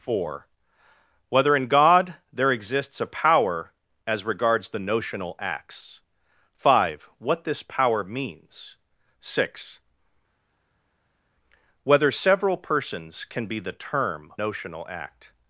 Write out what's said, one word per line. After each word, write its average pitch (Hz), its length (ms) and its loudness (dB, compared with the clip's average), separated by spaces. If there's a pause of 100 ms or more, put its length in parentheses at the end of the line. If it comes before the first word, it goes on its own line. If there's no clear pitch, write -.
Four, 85 460 -4 (800)
Whether 135 260 4
in 131 120 -2
God 165 480 6 (180)
there 131 180 0
exists 127 480 -4
a 117 60 -2
power 107 680 2 (360)
as 107 180 -4
regards 110 440 0
the 110 100 -8
notional 98 580 -6
acts? - 640 -12 (560)
Five, 95 520 2 (120)
What 151 240 -4
this 151 180 -6
power 117 420 0
means? 92 760 -12 (420)
Six, - 600 -4 (2000)
Whether 143 260 6
several 190 480 2
persons 101 720 -6
can 120 160 -6
be 107 140 -6
the 90 140 -8
term 90 640 -6
notional 95 520 -6
act? - 440 -14 (160)